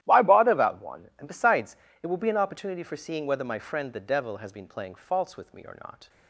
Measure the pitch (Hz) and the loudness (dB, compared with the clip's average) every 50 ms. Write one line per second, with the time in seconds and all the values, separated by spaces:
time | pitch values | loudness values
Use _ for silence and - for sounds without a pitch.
0 | _ - - 247 240 170 196 208 233 240 208 135 117 101 90 92 98 76 65 80 | _ 6 6 6 8 8 8 8 8 6 6 4 2 0 0 -4 -14 -16 -16 -16
1 | 87 - _ _ 139 147 - - - 233 214 135 107 - - _ _ _ _ _ | -18 -20 _ _ -16 -16 -8 0 2 2 2 2 -2 -6 -16 _ _ _ _ _
2 | - 170 180 180 214 226 214 214 202 190 190 - - 196 185 175 165 - 156 143 | -8 -6 -6 -2 -2 -2 0 0 -2 -2 -4 -12 -10 -10 -8 -10 -10 -10 -12 -12
3 | - - 165 156 147 139 139 131 131 123 113 104 - - - 151 139 131 117 107 | -8 -8 -8 -6 -2 -2 -2 -2 -2 -6 -6 -8 -8 -6 -6 -6 -6 -6 -10 -12
4 | 95 101 135 143 127 113 104 95 110 98 - 104 95 - - 113 101 92 90 - | -4 -2 -2 -2 -2 -4 -10 -10 -12 -14 -14 -16 -18 -14 -12 -10 -10 -10 -12 -18
5 | - _ 185 185 180 - - - 92 _ - - - - - 50 - - - _ | -8 _ -2 -2 -2 -4 -10 -18 -18 _ -20 -20 -18 -18 -18 -18 -18 -18 -18 _
6 | - _ _ _ _ | -20 _ _ _ _